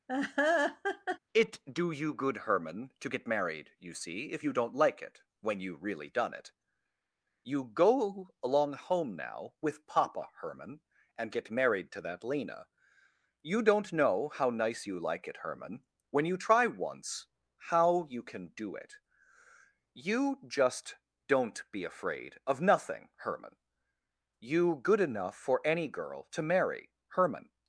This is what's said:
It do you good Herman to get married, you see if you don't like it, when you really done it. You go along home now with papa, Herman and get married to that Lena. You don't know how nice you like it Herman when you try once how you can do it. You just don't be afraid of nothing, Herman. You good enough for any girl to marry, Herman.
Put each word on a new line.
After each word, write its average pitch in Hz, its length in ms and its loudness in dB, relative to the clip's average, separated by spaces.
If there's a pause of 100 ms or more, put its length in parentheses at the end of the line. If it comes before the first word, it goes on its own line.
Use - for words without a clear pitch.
(1400)
It 220 240 2 (120)
do 170 200 -2
you 151 220 -4
good 123 240 -2
Herman 98 540 -2 (100)
to 135 80 -6
get 127 180 -6
married, 85 500 -2
you 85 160 -16
see 98 380 -10
if 151 120 -8
you 143 80 0
don't 117 220 -2
like 143 260 2
it, - 220 -16 (200)
when 104 180 -2
you 92 160 -6
really 76 340 -6
done 117 240 -2
it. - 180 -16 (920)
You 135 220 -2
go 196 640 4 (140)
along 143 320 4
home 143 420 -2
now 64 460 -10
with 151 240 -4
papa, 127 420 0 (140)
Herman 78 380 -10 (400)
and 113 120 -6
get 117 200 -4
married 113 400 2
to 98 100 -10
that 85 220 -6
Lena. 117 420 -6 (800)
You 196 180 -2
don't 208 300 4
know 139 380 2
how 131 200 0
nice 113 380 -2
you 92 120 -4
like 82 280 -4
it - 100 -10
Herman 78 460 -10 (260)
when 147 160 2
you 180 100 0
try 233 300 4
once 82 600 -8 (300)
how 175 520 4
you 120 140 -6
can 92 320 -10
do 101 180 -8
it. - 220 -12 (960)
You 240 440 0 (100)
just - 480 2 (320)
don't 127 340 2 (100)
be 92 120 -4
afraid 71 540 -6 (100)
of 131 120 0
nothing, - 580 2
Herman. - 380 -8 (840)
You 160 420 2
good 202 200 4
enough 104 340 0
for - 280 2
any 160 260 2
girl 71 420 -8
to 170 100 -4
marry, 156 480 0 (200)
Herman. - 400 0 (180)